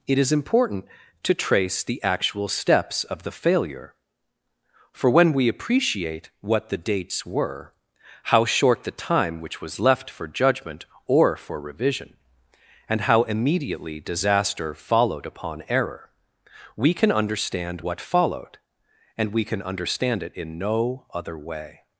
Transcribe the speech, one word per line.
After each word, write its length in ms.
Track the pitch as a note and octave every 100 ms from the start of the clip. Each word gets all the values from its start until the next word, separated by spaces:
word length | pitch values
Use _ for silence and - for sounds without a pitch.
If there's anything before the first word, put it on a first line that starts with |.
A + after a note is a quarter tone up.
| -
It 100 | C3+
is 140 | C3
important 540 | D3+ C#3+ A#3 B3 G2 - - _ _
to 100 | -
trace 500 | F3+ - G#2+ F#2+ -
the 180 | - B2
actual 440 | G2 F#2 - G#2 G2+
steps 560 | - - C#3 - -
of 200 | - -
the 80 | G2+
failure; 640 | - E3 F3+ E2+ C2 C2+ _ _ _ _ _ _ _ _ _ _
for 200 | - C3
when 200 | C#3 E3+
we 160 | C#3 A#2+
appreciate 840 | - - B3+ - G#2 E2 D#2+ - _
what 300 | G2+ A2 -
the 80 | F#2
dates 460 | E2+ G2+ F2+ -
were, 480 | F2 A2+ G#2 C#2 D2 _ _ _ - -
how 200 | - A#2
short 400 | A#2 - C3 A#2
the 140 | - -
time 440 | - E3 F2+ E2
which 200 | E2 -
was 180 | D#2+ -
left 300 | A#2 B2+ -
for 180 | - D#2+
judgment 580 | - C3 B2+ E2 D2 - -
or 320 | - C#3 C3 D#2+
for 240 | - D#2
revision, 560 | D2 D2+ C3 C3 - _ _ _ _ _ _ _ -
and 120 | A2
how 200 | G#2 A#2
immediately 760 | G#2+ G#2+ B2+ F3 B2+ E2 D#2+ D#2
disaster 760 | E2 F2 G2+ G2+ G#2 - D#2+
followed 540 | D2+ - A#2 A#2+ D2+ D#2
upon 340 | - E2+ D#2 -
error, 400 | B2 F#2+ - - _ _ _ _ - - -
we 160 | C3+
can 180 | F3+ G#3+
understand 680 | A2 G#2+ G#2+ - F2+ F2 F2
what 240 | E2+ E2+
followed 560 | - F3+ D#3 C2+ - - _ _ _ _ _ -
and 160 | G#2+
we 140 | A2 G#2
can 160 | G2+
understand 600 | F#2+ F#2+ F2 - B2+ A2
it 120 | E2 F#2
in 220 | D#2+ E2
no 480 | G2+ A2+ A#2+ C3 _
other 240 | F2 F2 D#2+
way. 480 | D#2 D#2 D2+ D#2 _